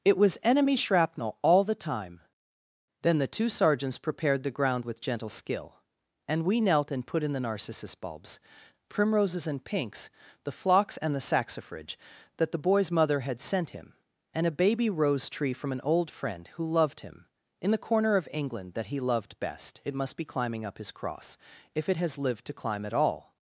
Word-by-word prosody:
It 200 - +7
was 200 -2 +5
enemy 275 +3 +5
shrapnel 165 - +2
all 185 +3 +8
the 220 +2 0
time. 100 - -6 0.8
Then 170 -2 +5
the 135 - +2
two 225 - 0
Sergeants 140 - +2
prepared 150 -3 0
the 140 - -2
ground 130 -2 +1
with 115 -1 -7
gentle 115 -4 -4
skill; - - -7 0.5
and 160 +2 0
we 200 +7 +3
knelt 155 -10 +4
and 130 -3 -3
put 160 +4 -1
in 150 -1 0
the 135 - -2
narcissus 110 -4 -5
bulbs, - - -11 0.5
primroses 205 -5 +2
and 145 -4 -4
pinks, 160 - -5 0.3
the - - -5
phlox 190 +2 +3
and 155 -1 -1
the 140 - -1
saxifrage, 80 -9 -3 0.4
that 165 - +1
the 165 - -1
boy's 190 +3 +3
mother 160 -4 +4
had 130 -3 -4
sent 180 +3 -2
him; - - -15 0.4
and 165 +1 +1
a - - +2
baby 215 +8 +3
rose 145 -7 +1
tree 140 -4 -2
from 135 +2 -5
an 130 -1 -4
old 165 +3 +2
friend 85 -11 -7
who 165 - -3
loved 160 -2 +2
him, - - -16 0.3
in 190 - 0
the 220 - +4
corner 220 -1 +2
of 190 -5 +1
England 115 - -5
that 115 +2 -4
he 140 0 -3
loved 120 -5 -2
best; - - -8
it 140 - -3
must 135 -1 -4
be 165 - -4
climbing 120 -5 -3
up 100 - -9
his - - -7
cross, - - -9 0.4
if 155 - -2
it 190 - +2
has 165 -4 -2
lived 125 -5 -2
to 145 - -6
climb 105 -6 -4
at 105 - -7
all. - - +1
150 Hz, 195 wpm, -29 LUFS, 125-180 Hz, 0.8 s, all